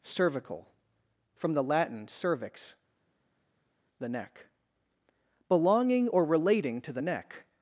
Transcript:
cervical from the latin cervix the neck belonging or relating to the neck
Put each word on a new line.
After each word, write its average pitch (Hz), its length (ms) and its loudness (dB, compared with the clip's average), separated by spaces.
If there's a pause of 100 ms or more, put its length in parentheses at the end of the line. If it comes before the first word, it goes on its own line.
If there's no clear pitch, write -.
cervical 135 680 -2 (640)
from 165 180 -2
the 143 100 0
latin 127 440 -2
cervix - 680 -6 (1300)
the 123 80 -6
neck 120 400 -10 (1000)
belonging 240 600 4
or 180 160 4
relating 156 580 2
to 147 100 -12
the 127 100 -4
neck 147 440 -8 (160)